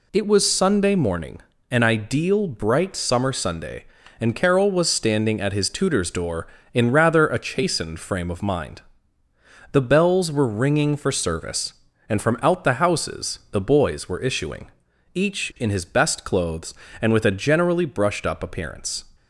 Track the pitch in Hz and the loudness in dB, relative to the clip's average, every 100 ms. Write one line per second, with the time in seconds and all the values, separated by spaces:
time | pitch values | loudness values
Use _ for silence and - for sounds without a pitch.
0 | _ 214 208 202 - - 190 208 202 202 | _ -2 4 4 4 2 2 4 2 2
1 | 117 87 69 50 _ _ _ 123 113 113 | 2 0 -6 -14 _ _ _ 2 4 2
2 | 104 135 170 202 196 113 104 135 185 - | 0 -2 2 0 0 -2 0 0 0 -4
3 | - 120 131 127 92 82 76 60 - _ | 0 0 0 -2 -4 -4 -8 -12 -16 _
4 | - - 117 117 180 185 202 180 165 - | -20 -2 -2 2 2 4 2 0 0 0
5 | 113 107 110 110 101 101 95 - 190 123 | 0 0 0 0 -2 -2 -4 -2 0 0
6 | 87 92 85 82 - - _ 123 120 143 | -2 -4 -4 -6 -8 -20 _ 0 2 4
7 | 165 160 156 117 - - 196 - 82 80 | 4 4 2 0 -4 -4 -2 -2 -6 -10
8 | - 95 87 87 101 90 65 - - _ | -6 -4 -4 -4 -2 -4 -6 -14 -20 _
9 | _ _ _ _ _ - - 139 123 147 | _ _ _ _ _ -20 0 0 4 4
10 | 175 185 170 147 131 104 139 151 147 143 | 6 2 0 0 0 2 0 2 0 0
11 | 139 - 90 82 - - - _ _ _ | -2 -2 -2 -4 -6 -8 -8 _ _ _
12 | _ 104 117 120 143 180 147 123 175 165 | _ -2 0 0 0 2 0 0 0 0
13 | - - - - _ 104 98 143 101 76 | -4 -8 -8 -10 _ -4 2 4 4 -2
14 | - 90 131 - 76 55 - _ _ _ | -8 -4 -4 -4 -6 -10 -16 _ _ _
15 | _ 175 202 196 - - 117 101 85 120 | _ -4 -4 -4 -10 -4 -2 -2 0 0
16 | 156 - - 98 85 80 - - - - | 0 -2 0 0 0 -6 -10 -16 -20 -2
17 | 113 110 107 95 139 156 175 175 165 - | 2 4 2 0 0 2 2 0 -2 0
18 | 101 - 85 80 85 - 76 - - - | -2 0 -6 -4 -8 -8 -10 -10 -10 -10
19 | - _ | -12 _